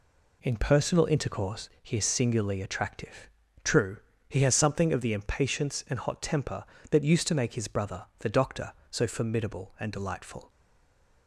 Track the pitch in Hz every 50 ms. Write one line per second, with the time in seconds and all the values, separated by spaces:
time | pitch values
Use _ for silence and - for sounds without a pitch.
0 | _ _ _ _ _ _ _ _ - 135 120 104 - - 143 147 - - 180 170
1 | - - 156 131 - - - - 101 95 110 - - - - _ _ - - 107
2 | - - - - 127 120 117 113 104 101 98 95 95 - - - 104 - - -
3 | - - - - - - _ _ _ _ _ - _ - - 151 104 92 104 -
4 | _ _ _ _ _ _ - 135 135 131 - - 156 147 147 - 170 160 156 127
5 | 120 117 107 101 - - - - 143 127 - - 151 143 - - - - 139 107
6 | - - - - - - 170 147 131 - 98 - - - - - - - - 151
7 | 143 147 170 165 - - 175 143 120 113 - 123 101 - - 117 104 - 90 90
8 | - _ _ _ - 117 104 131 131 - - - - - - - _ _ - -
9 | 123 110 - - 120 113 110 117 107 101 95 90 98 - - - 117 110 101 98
10 | 98 95 90 - - - - - - - _ _ _ _ _ _ _ _ _ _
11 | _ _ _ _ _